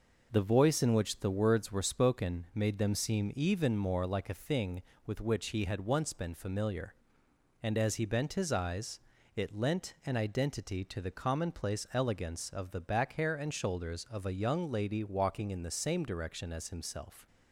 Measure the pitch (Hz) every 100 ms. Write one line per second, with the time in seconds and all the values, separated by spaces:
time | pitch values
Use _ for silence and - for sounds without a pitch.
0 | _ _ _ 110 98 120 151 156 123 113
1 | 101 - 104 95 110 113 - 98 - -
2 | 127 123 90 87 85 107 104 101 104 101
3 | - 107 101 135 160 202 143 107 98 90
4 | 92 98 - 98 - 143 95 90 - -
5 | - 104 107 107 - 110 98 101 98 143
6 | 156 - 85 87 95 98 107 87 85 -
7 | _ _ _ _ _ _ 113 107 110 -
8 | 107 113 147 - 175 107 87 90 113 -
9 | - _ _ - 98 104 123 180 - -
10 | - 123 107 123 139 - - 92 95 -
11 | 90 - 127 143 170 - 101 107 - 123
12 | 127 101 82 85 - 98 92 92 82 107
13 | 135 - 156 151 147 - 107 90 85 85
14 | - 110 95 92 110 160 170 113 104 107
15 | 104 95 95 - 104 92 85 - 151 180
16 | 117 85 80 - 87 82 - 87 - 76
17 | - - - _ _